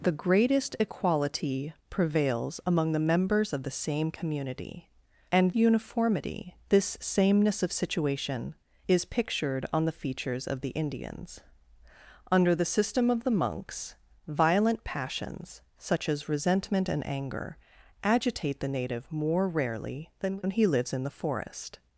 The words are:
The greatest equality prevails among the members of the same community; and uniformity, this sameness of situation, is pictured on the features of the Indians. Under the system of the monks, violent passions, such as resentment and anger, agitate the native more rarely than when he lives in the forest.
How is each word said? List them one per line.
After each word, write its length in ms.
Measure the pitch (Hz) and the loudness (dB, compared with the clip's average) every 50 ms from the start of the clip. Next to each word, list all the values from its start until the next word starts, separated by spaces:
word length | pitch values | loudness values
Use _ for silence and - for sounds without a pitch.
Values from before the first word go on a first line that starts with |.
The 220 | - 185 160 147 - | 0 0 -2 0 2
greatest 520 | 180 185 202 233 254 269 277 262 - - - | 4 4 4 6 4 4 2 0 -2 -2 -2
equality 920 | 220 - - - - 180 165 147 143 143 - - - 143 135 135 139 156 - _ _ _ | -2 -2 -2 -2 0 2 2 2 2 0 -2 -4 -4 -2 -2 -2 -4 -8 -10 _ _ _
prevails 680 | - - 175 156 147 160 147 135 120 117 123 135 - - _ | 0 0 0 2 2 2 2 2 2 0 -2 -4 -6 -4 _
among 280 | 180 175 165 160 160 156 | 2 2 2 4 2 2
the 60 | 156 | 2
members 540 | 156 160 165 180 185 190 208 214 214 - - | 4 4 4 4 4 2 2 0 2 0 -2
of 80 | 139 | -4
the 80 | 131 135 | -4 -6
same 400 | - - - - 147 151 156 160 | -8 -6 -4 -4 -2 0 -2 -2
community; 800 | - - - 160 151 143 139 131 127 - - - - 175 - _ _ - _ _ _ _ _ _ | -2 -4 -4 -4 -2 -2 -4 -6 -6 -8 -8 -10 -10 -14 -16 _ _ -20 _ _ _ _ _ _
and 200 | - 185 185 185 180 | 4 4 4 4 4
uniformity, 960 | 226 226 226 226 220 - - - 233 226 233 208 151 - 67 78 - - 180 - - - _ | 4 4 6 4 2 0 -4 -2 0 0 2 0 0 -2 -4 -8 -6 -12 -14 -18 -20 0 _
this 280 | 202 196 196 - - - | 4 4 4 2 -10 -10
sameness 640 | - - - - 190 196 202 208 208 214 196 - 190 | -10 -2 2 4 4 6 6 6 4 2 2 0 -2
of 80 | 175 | -2
situation, 800 | - - 185 - - 185 151 143 139 135 - - 135 117 123 135 160 _ _ _ _ _ _ - | 0 -4 -4 -2 -2 -2 0 0 -2 -2 -4 -6 -6 -6 -6 -8 -12 _ _ _ _ _ _ 2
is 160 | 185 175 - | 2 2 2
pictured 640 | _ - - 220 - - - 156 139 135 131 131 - - | _ -2 -2 -2 -2 -4 -2 -2 -2 -2 -2 -4 0 0
on 120 | 160 160 | 2 2
the 120 | 160 - - | 0 -2 -4
features 480 | - 135 131 - - 135 123 127 - | -6 -6 -6 -4 -4 -4 -4 -4 -4
of 160 | - 135 131 | -4 -6 -4
the 80 | 135 131 | -4 -4
Indians. 720 | - 156 156 147 139 - 60 50 50 - - - - - - - - _ _ _ - - - - - - - - - - - - | -4 -2 -4 -4 -4 -6 -8 -10 -10 -10 -12 -14 -16 -18 -20 -20 -20 _ _ _ -20 -20 -20 -20 -20 -20 -20 -20 -20 -20 -4 2
Under 240 | 185 185 180 175 175 | 4 4 6 4 4
the 160 | 156 175 - | 2 0 0
system 400 | - 220 208 - - 247 240 240 | 0 0 0 0 0 0 2 2
of 140 | 247 233 233 | 2 0 0
the 80 | 269 | 0
monks, 640 | 233 185 131 107 80 80 - - - - - - - _ _ _ - _ _ - | 2 2 2 0 -2 -6 -10 -10 -12 -12 -12 -14 -16 _ _ _ -20 _ _ -6
violent 560 | 151 151 160 160 175 202 214 226 226 - _ | 0 2 4 4 4 4 4 2 0 -2 _
passions, 760 | - - 143 127 127 - - - - - - - - - - - _ _ | -8 -6 -6 -6 -6 -6 -8 -8 -8 -8 -10 -12 -14 -18 -20 -20 _ _
such 320 | _ - - 175 165 - - | _ -2 -2 -2 0 2 -2
as 200 | 151 147 - - | -2 -2 0 -2
resentment 600 | 151 147 - 180 185 196 - - 202 190 190 180 | -2 0 2 2 2 2 0 0 0 0 0 0
and 160 | 160 147 - | -2 -4 -2
anger, 540 | - 139 135 139 135 - - - - - - _ _ - - - - _ _ - | -4 -6 -6 -6 -6 -6 -8 -8 -8 -12 -16 _ _ -20 -20 -20 -20 _ _ 0
agitate 560 | 202 226 247 - 247 - - - 143 139 _ | 0 0 2 0 -2 -4 -2 -4 -4 -2 _
the 80 | - 135 | -4 -4
native 420 | 139 131 123 120 120 117 120 - | -2 -2 -2 -2 -4 -6 -6 -6
more 380 | 165 156 151 156 165 180 196 190 | -6 -2 0 0 0 0 0 0
rarely 640 | 160 160 135 120 117 107 104 120 123 143 160 _ _ _ | 0 -2 -2 -2 -2 -4 -6 -6 -8 -8 -12 _ _ _
than 180 | - 190 190 196 | -4 -4 -4 -2
when 140 | 202 190 | -4 -2
he 160 | 190 226 220 190 | 2 4 4 4
lives 260 | 147 123 127 - - | 4 2 2 0 -2
in 80 | 127 | -4
the 80 | 131 143 | -4 -4
forest. 680 | - - - 156 131 107 - - - - - - - _ _ _ _ | -6 -4 -4 -4 -2 -4 -6 -8 -12 -14 -14 -14 -16 _ _ _ _